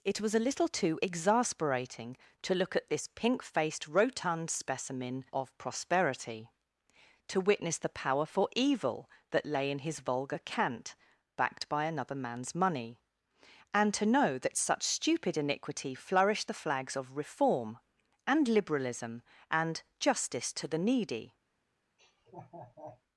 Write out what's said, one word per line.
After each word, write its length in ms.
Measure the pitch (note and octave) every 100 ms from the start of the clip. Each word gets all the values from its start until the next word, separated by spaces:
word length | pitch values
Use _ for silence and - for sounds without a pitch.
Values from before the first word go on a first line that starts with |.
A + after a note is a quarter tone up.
It 160 | - G3
was 140 | G#3+
a 60 | A3+
little 280 | A#3 - E4+
too 300 | - E3+ D#3+
exasperating 1120 | F#3+ E3+ F#3 A3+ A#3+ - D3+ B2+ B2+ - A#2 - - _
to 140 | -
look 200 | F3+ F#3
at 140 | - -
this 160 | D3
pink 380 | - - A3+ C4
faced 440 | - E3+ D#3 - -
rotund 640 | D#3+ B3+ - F3+ E3 E3
specimen 760 | - - C3 - C3 B2+ B2+ C3
of 240 | C#3 C3 _
prosperity, 920 | B2+ - - F3+ E3 B2 - A2 A2+ _ _ _ _ _ _ _ -
to 120 | F#3+
witness 380 | F#3 G3+ E3 -
the 180 | E3
power 300 | - C#3 C3+
for 240 | D#3 - G3
evil 520 | - C#4 C4+ C3 G#2+ A#2 - _
that 160 | D#3
lay 240 | - D3 C#3
in 100 | C#3+
his 200 | D3 D3+
vulgar 400 | C3+ B2+ C#3 F3+
cant, 560 | - - F#3 A2+ - - _ _ _
backed 340 | - B2 - -
by 160 | D3
another 300 | D#3 D#3 A#2+
man's 400 | C#3 B2 A#2+ B2
money, 440 | E3+ F#3+ C#3+ A#2 A#2+ _ _ _ _ - - _
and 180 | G3+ G#3
to 140 | G3+ G#3+
know 320 | B3 G#3 C3
that 180 | - -
such 240 | - -
stupid 560 | - - - E4 F#3+ D#3
iniquity 560 | C#3+ C#3 - - C#3
flourished 560 | C3 - F#3 G3 G#3 -
the 120 | G#3+
flags 360 | D#3+ C3+ C3 C3+
of 220 | B2+ C3+
Reform, 600 | D3 - C#4 D#3 A2 A#2 _ _ _ _ -
and 220 | D4 B3+
Liberalism, 760 | A3 F#3 D3 B2+ A#2+ A#2 A#2 _ - _
and 300 | D#3+ E3 D#3+ _ _
justice 560 | D4 A#3+ - B2+ -
to 140 | - D3+
the 100 | D#3+
needy. 560 | G3 C4 G3 A#2 - _ _ _ _ _ _ _ _ _ _ - - E3+ C3 - D3+ B2 _